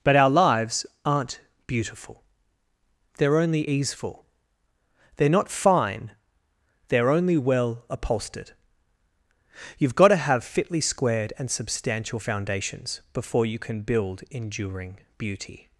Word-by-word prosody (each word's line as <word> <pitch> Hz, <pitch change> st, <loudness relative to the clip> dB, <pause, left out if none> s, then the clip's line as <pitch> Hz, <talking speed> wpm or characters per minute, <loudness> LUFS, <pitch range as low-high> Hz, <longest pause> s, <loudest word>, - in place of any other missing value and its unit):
But 140 Hz, -1 st, +6 dB
our 135 Hz, -1 st, +8 dB
lives 115 Hz, -9 st, +3 dB, 0.2 s
aren't 145 Hz, -4 st, -1 dB, 0.3 s
beautiful, 115 Hz, -6 st, -6 dB, 0.9 s
they're 150 Hz, +1 st, +4 dB
only 160 Hz, -2 st, +1 dB
easeful. 140 Hz, -3 st, -3 dB, 0.9 s
They're 145 Hz, -, +4 dB
not 185 Hz, +7 st, +3 dB
fine, 140 Hz, -, +2 dB, 0.8 s
they're 125 Hz, +1 st, +3 dB
only 170 Hz, +2 st, +3 dB
well 125 Hz, -4 st, 0 dB
upholstered. -, -, -6 dB, 1.3 s
You've 135 Hz, -6 st, 0 dB
got 195 Hz, +2 st, +10 dB
to 205 Hz, -, +7 dB
have 135 Hz, -8 st, +1 dB
fitly 165 Hz, +6 st, -3 dB
squared 115 Hz, -6 st, 0 dB
and 130 Hz, -4 st, -7 dB
substantial 110 Hz, -1 st, -3 dB
foundations 100 Hz, -2 st, -5 dB
before 115 Hz, -1 st, -1 dB
you 115 Hz, +1 st, -4 dB
can 110 Hz, -2 st, -8 dB
build 105 Hz, -5 st, -3 dB
enduring 100 Hz, -6 st, -8 dB, 0.2 s
beauty. 100 Hz, -4 st, -9 dB
120 Hz, 115 wpm, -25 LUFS, 110-145 Hz, 1.3 s, got